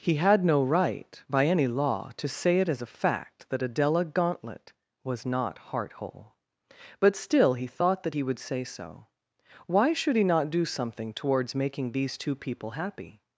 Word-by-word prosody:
He 170 - +2
had 195 +5 +5
no 150 -6 +5
right, 170 +7 0
by 135 0 +4
any 160 -4 +3
law, 135 +2 -1
to 145 - -4
say 175 +6 +2
it 190 - +2
as 145 -7 -1
a 120 - -7
fact - - -3
that 130 - -3
Adela 145 +7 +2
Gauntlet 175 +1 -3 0.3
was 125 -3 -5
not 125 -7 -3
heart - - -4
whole. - - -13 0.7
But 200 0 +6
still 260 - +4
he 125 0 -5
thought 180 +8 +1
that 165 -4 -4
he 145 -1 -1
would 130 -3 -3
say 130 -3 -5
so. 125 - -12 0.6
Why 205 - +4
should 320 -4 +1
he 220 - +5
not 160 -5 +2
do 170 +1 +1
something 115 -6 -5
towards 130 -1 -1
making 135 -2 -3
these 135 0 -2
two 140 -3 -4
people 120 -5 -8
happy? 160 - -8
145 Hz, 185 wpm, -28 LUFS, 130-175 Hz, 0.7 s, But